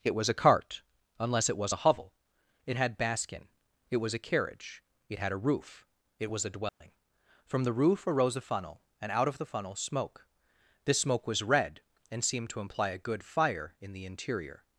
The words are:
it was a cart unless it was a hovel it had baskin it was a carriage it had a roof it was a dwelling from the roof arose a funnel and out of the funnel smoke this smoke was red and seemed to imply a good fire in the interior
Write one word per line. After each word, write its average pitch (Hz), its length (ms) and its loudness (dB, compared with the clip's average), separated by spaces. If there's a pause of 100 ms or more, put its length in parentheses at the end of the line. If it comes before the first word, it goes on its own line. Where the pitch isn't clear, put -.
it - 120 2
was 110 140 0
a 113 40 2
cart - 480 4 (380)
unless 117 280 2
it 104 100 0
was 101 160 -2
a 98 120 -4
hovel 156 300 4 (540)
it 123 100 -4
had 123 220 -2
baskin - 480 -4 (440)
it 123 60 2
was 110 160 0
a 117 60 -4
carriage - 640 -4 (260)
it 101 100 -6
had 98 140 -2
a 98 40 -2
roof 120 480 -2 (360)
it 107 100 -4
was 107 160 -2
a 101 60 -4
dwelling 101 400 -8 (560)
from 131 160 0
the 123 100 2
roof 151 320 4
arose 131 320 2
a 127 40 -6
funnel 92 420 -6 (200)
and 107 120 -6
out 123 160 2
of 127 100 -6
the 156 80 -6
funnel 101 300 -6
smoke - 500 -6 (580)
this 139 140 2
smoke 127 300 0
was 110 140 0
red 107 360 2 (320)
and 113 140 -4
seemed 117 240 -4
to - 120 -8
imply 101 280 -2
a 92 100 -6
good 90 240 -4
fire 127 580 -2
in 98 120 -14
the 95 120 -10
interior 92 600 -6 (140)